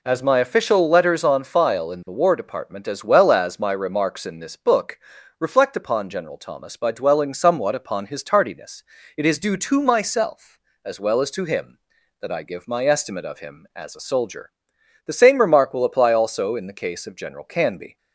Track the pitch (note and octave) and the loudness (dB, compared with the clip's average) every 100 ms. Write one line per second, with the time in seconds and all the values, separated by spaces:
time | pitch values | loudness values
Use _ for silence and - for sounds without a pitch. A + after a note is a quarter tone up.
0 | B2+ B2+ C3+ C3 B2 A3+ A3 G3+ D#3+ E3+ | -2 0 2 2 2 0 2 2 6 4
1 | F3 E3 D#3+ C3+ - F3+ D3+ F#2+ E2 F2+ | 4 2 2 0 0 0 2 0 -4 -10
2 | F2 G2 F#3 C#3+ - F2 - G2 G2+ G2+ | -12 -2 0 0 -4 -10 -10 -10 -8 -8
3 | G#2 D3 F#3 G#2 F2+ - G#2 G2 F#2+ G2+ | 4 6 6 4 0 -4 -4 -4 -4 -2
4 | G2 - F#2+ E2 D#2+ - - C3+ - - | -2 -4 -14 -12 -16 -4 2 2 0 -16
5 | - - - _ D#3+ B3+ C4+ - - A2+ | -20 -20 -20 _ 0 2 2 -2 -4 -4
6 | G2 F#2 D#2+ D2 - D2 F2+ - A#2 A2+ | -4 -8 -10 -16 -14 -14 -16 -6 -6 0
7 | C3+ D3 C#3+ C3 F3 E3 G2 A#2 - G2+ | 2 2 0 2 2 2 -2 -4 -4 -6
8 | G2+ C#3 - G#3 C#3 C#2+ - - _ - | -6 -12 0 2 2 -6 -18 -20 _ -20
9 | - - D#3 D#3 G#3 F#3+ - C#4 C#4 A#3 | -16 -2 -2 0 -2 -4 0 0 2 0
10 | G3 A3+ G#3+ - _ _ _ _ G2+ F#2 | -2 -4 -4 -6 _ _ _ _ -12 -6
11 | G#2 A#2+ C#3+ - F3+ A2+ B1 B1 _ _ | 0 0 0 -4 -4 -4 -6 _ _ _
12 | _ _ F#2 E2+ D#2+ F2 A2+ A#2+ C3+ D3 | _ _ -8 -8 -8 -12 -8 -2 0 0
13 | - F#2 D2+ D2 D2+ D2 _ - D2+ - | -2 -10 -10 -12 -16 -18 _ -16 -16 -16
14 | - C3 A2 - - _ _ _ _ _ | -4 -4 -4 -10 -18 _ _ _ _ _
15 | - D3+ B3 C4+ G3 D3+ C3 B2+ B2 C3+ | -12 6 6 6 4 4 4 0 -2 4
16 | A#2+ A2+ A2+ - G2+ A#2 F#2+ G2 F#2 E2+ | 4 4 0 -2 -4 -4 -8 -8 -8 -8
17 | A2 F#2 D#2+ C#2+ - E3+ C#3+ F2 - _ | -14 -12 -14 -14 -10 -2 -2 -4 -18 _
18 | _ | _